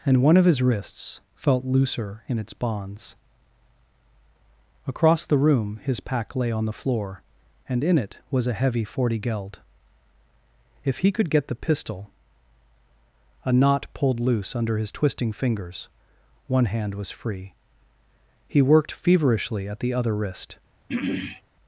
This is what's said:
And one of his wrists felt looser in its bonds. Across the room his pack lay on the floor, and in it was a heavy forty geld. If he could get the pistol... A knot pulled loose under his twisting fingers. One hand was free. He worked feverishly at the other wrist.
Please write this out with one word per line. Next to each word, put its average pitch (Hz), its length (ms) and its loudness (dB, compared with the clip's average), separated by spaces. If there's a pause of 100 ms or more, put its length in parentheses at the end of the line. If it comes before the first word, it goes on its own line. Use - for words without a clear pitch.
And 127 180 4
one 160 140 6
of 185 80 6
his 147 160 4
wrists - 580 -2 (160)
felt 127 300 0
looser 127 640 -2
in 117 120 -2
its 107 140 -8
bonds. 101 640 -6 (1700)
Across 156 400 2
the 143 100 4
room 117 460 2
his 131 160 -2
pack - 360 -6
lay 123 160 0
on 110 140 -2
the 110 80 -4
floor, 107 480 -4 (480)
and 123 140 0
in 175 140 4
it 110 200 -2 (140)
was 123 160 0
a 123 60 -2
heavy 117 300 0
forty 117 360 -2
geld. 104 400 -6 (1200)
If 135 160 -2
he 196 120 2
could 190 180 0
get 147 180 0
the 131 80 -6
pistol... 104 540 -4 (1300)
A 127 100 0
knot 139 420 4
pulled 131 240 0
loose 120 360 0
under 113 220 0
his 110 140 -4
twisting 123 420 -2
fingers. 101 560 -4 (580)
One 131 180 2
hand 104 280 -2
was 98 160 -8
free. 95 440 -8 (920)
He 143 140 2
worked 147 300 4
feverishly 120 760 2
at 104 120 -8
the 123 160 -2
other 117 200 0
wrist. 101 420 -6 (1120)